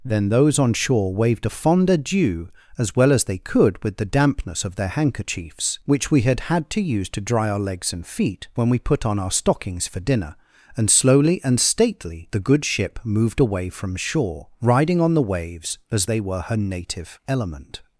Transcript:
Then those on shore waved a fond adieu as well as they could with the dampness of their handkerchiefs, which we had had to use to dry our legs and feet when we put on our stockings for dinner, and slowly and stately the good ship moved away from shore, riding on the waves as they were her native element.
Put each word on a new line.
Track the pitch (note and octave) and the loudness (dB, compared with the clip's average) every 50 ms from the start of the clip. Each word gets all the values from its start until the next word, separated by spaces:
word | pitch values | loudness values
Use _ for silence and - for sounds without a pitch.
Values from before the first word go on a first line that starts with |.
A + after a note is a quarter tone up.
| - | -2
Then | C3 G#2+ G#2 G2+ G2+ | 0 0 0 2 4
those | A2 B2 D3 D3+ - | 4 6 6 6 4
on | - C3+ A#2+ A2 | 4 2 2 2
shore | - - - C3 A2 G2 F#2+ F#2+ | 0 0 0 0 0 0 -2 0
waved | G2+ A2+ A#2 A#2 - - | 0 2 2 2 0 -2
a | A2 | -6
fond | - - - D#3 E3+ F#3 F#3 F3+ | -6 0 0 2 4 4 4 4
adieu | F#3 D#3 C3 - F#3 G3 F3 A2 E2+ E2 E2 - - - _ _ - | 2 0 0 -2 0 0 2 0 0 -4 -8 -12 -16 -20 _ _ -4
as | - A#2+ G2+ - | -4 -4 -2 2
well | B2 B2+ C#3+ | 4 4 6
as | C#3+ A2+ - | 4 2 2
they | - F#2+ | -2 -4
could | F#2 - - - B3+ E3+ G#2+ F2 - - | -8 -8 -2 2 4 4 4 2 0 -6
with | A2 F#2+ | -6 -4
the | - A2 | -4 -6
dampness | F#2 - C#3 C#3+ C#3+ C#3 - - G2 - - - | 0 2 2 2 2 2 -2 -8 -8 -8 -6 -6
of | G2 F2 | -6 -4
their | - G2 | -4 -4
handkerchiefs, | F#2 - D3 D#3 C#3 - - G2+ - - F#2+ E2 D#2+ - - - - - - - | -4 -2 0 0 0 -2 -4 -8 -8 -8 -10 -10 -14 -10 -6 -6 -6 -6 -6 0
which | - C#3+ C#3 - - | 0 0 0 2 2
we | D#3 C#3 | 2 2
had | G#2+ C3 B2+ - | 4 2 0 0
had | - - E3 F3 D3+ _ | -2 -2 -2 -2 -2 _
to | - A3 | -4 -4
use | G3+ E3 A#2 G2+ F#2 - | -2 -2 -2 -4 -4 -4
to | - A2 | -8 -8
dry | G2 - B2 A2+ A2 G#2+ | -4 -2 0 0 0 0
our | G2+ G2+ | -2 -2
legs | G2+ G2 F#2+ F2 - - - | -4 -4 -6 -4 -6 -6 -6
and | E2+ E2+ | -6 -10
feet | - - - A3 B2+ F2 _ - - _ | -10 -4 -2 -2 -2 -2 _ -14 -10 _
when | - A#2 A#2+ | -2 0 2
we | B2+ A#2+ | 0 0
put | _ - D3+ - - | _ 0 0 0 0
on | A2+ G#2 G2+ | -2 -2 -2
our | F#2 F#2+ | -2 -2
stockings | - - - G3+ F#3 - - G2+ F2+ F2 - | -4 0 0 0 -2 0 -4 -8 -6 -6 -8
for | - - F#2 | -6 -8 -6
dinner, | F2 C#3 C3+ A2+ E2+ D2 - _ _ _ _ _ _ _ - | -2 0 0 0 -2 -6 -12 _ _ _ _ _ _ _ -4
and | - A2 G#2 | -2 2 4
slowly | - - - C3 C3 C#3+ C#3+ D#3+ F3+ - - | 4 4 6 6 6 6 6 4 0 0 0
and | C3 B2 A#2+ | 0 2 2
stately | - - - - A3+ B3 G3+ _ - E2+ E2 E2 E2+ _ | 2 0 2 2 2 2 2 _ -12 -12 -12 -12 -10 _
the | - G#2 | -4 -4
good | F#2 - C#3 D3+ C#3+ | 2 4 2 2 2
ship | - - - G2 - _ - - | -2 -2 -2 -4 -4 _ -8 -6
moved | A2+ G2+ G#2+ A2+ A2+ - - | -2 0 2 2 0 2 2
away | C#3+ A2 G2 F2+ F#2 F#2 | 2 2 2 -4 -4 -6
from | - - - F#2+ F#2 | -8 -8 -6 -6 -6
shore, | F2+ - - - E3 B2+ F#2 D2+ D2+ - - - _ | -6 -6 -4 -2 -2 -2 -2 -4 -10 -14 -18 -12 _
riding | A#2 A#2 A#2+ C3 D#3 D#3+ F3+ F3 | 2 4 4 4 4 2 2 2
on | E3 E3 E3 | 2 4 4
the | D#3 | 2
waves | C3 G2 F#2+ F2 E2 E2+ F2 E2 - - - - _ _ | 2 2 0 -4 -4 -8 -10 -10 -10 -10 -10 -10 _ _
as | B2 G#2+ F2 | -2 -2 0
they | - A2+ A2+ | 0 -2 -2
were | G2+ F#2+ F#2 F#2 | -2 -4 -6 -6
her | F2 - A#2 | -4 -2 -2
native | G#2+ G2+ F#2+ F#2+ F2+ F2 - - F#2 E2 - - _ _ | -2 -2 -2 -4 -6 -8 -10 -10 -12 -12 -14 -18 _ _
element. | - C3+ C3 A2 F2+ D2+ D2 D2+ _ - - - _ _ | -4 -4 -2 -2 -4 -8 -10 -14 _ -20 -20 -20 _ _